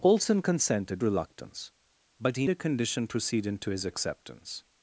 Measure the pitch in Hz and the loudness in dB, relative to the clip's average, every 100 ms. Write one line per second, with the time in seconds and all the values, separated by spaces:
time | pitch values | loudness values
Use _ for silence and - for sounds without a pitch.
0 | 180 214 - 208 180 170 - 107 95 95 | 6 6 4 2 4 2 2 0 0 0
1 | 110 98 80 - - - - _ _ _ | 2 0 -2 -10 -16 -14 -16 _ _ _
2 | _ _ 123 123 135 180 165 131 117 - | _ _ -2 0 -2 0 -2 0 -2 -2
3 | 113 117 - 117 104 101 - 95 92 - | -4 -4 -2 -2 -2 -4 -4 -4 -4 -4
4 | 87 71 - 60 - - _ _ | -6 -8 -14 -18 -16 -16 _ _